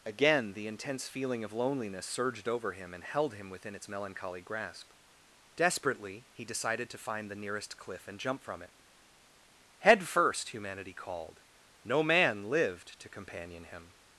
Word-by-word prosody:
Again 125 -1 +4
the 105 +1 -8
intense 125 +5 -6
feeling 130 -4 -4
of 105 0 -9
loneliness 115 -6 -2
surged 125 -4 -2
over 120 +1 -1
him 90 -1 -13
and 90 -1 -13
held 145 - -1
him 100 -1 -13
within 100 +2 -11
its 100 - -12
melancholy 95 -3 -8
grasp. 110 +4 -8 0.6
Desperately, 105 +5 +1
he 120 - -12
decided 115 +1 -2
to - - -11
find 110 -1 -6
the 100 - -9
nearest 105 0 -7
cliff - - -12
and 100 +1 -12
jump 130 +3 -3
from - - -9
it - - -17 1.1
head - - +10
first! - - +3
Humanity 95 -1 -9
called; 85 -2 -10 0.4
no 155 - +3
man 160 - +6
lived - - -1
to - - -14
companion 85 0 -12
him. 85 0 -17
105 Hz, 160 wpm, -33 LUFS, 95-120 Hz, 1.1 s, head